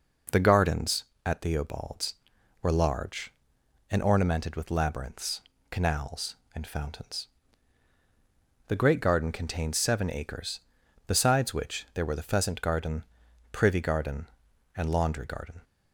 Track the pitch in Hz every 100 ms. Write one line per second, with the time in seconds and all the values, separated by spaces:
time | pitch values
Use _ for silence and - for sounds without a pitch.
0 | _ _ - 95 95 101 87 80 80 -
1 | - _ 92 82 85 78 71 - - -
2 | - - _ _ _ _ 90 82 80 67
3 | - - - _ _ _ _ _ _ -
4 | 101 101 90 80 78 80 78 82 78 65
5 | 64 - - - _ _ _ - 85 73
6 | 69 - - - _ - 76 76 76 -
7 | - - - _ _ _ _ _ _ _
8 | _ _ _ _ _ _ - 98 127 147
9 | 92 85 80 - 82 - 80 78 - 117
10 | 92 73 73 - - - _ _ _ _
11 | - 90 127 131 127 78 - - - -
12 | 78 76 - 104 95 87 82 82 80 78
13 | - _ _ _ _ - 107 92 82 80
14 | 76 71 78 _ _ _ _ - 80 85
15 | 82 76 - - - - _ _ _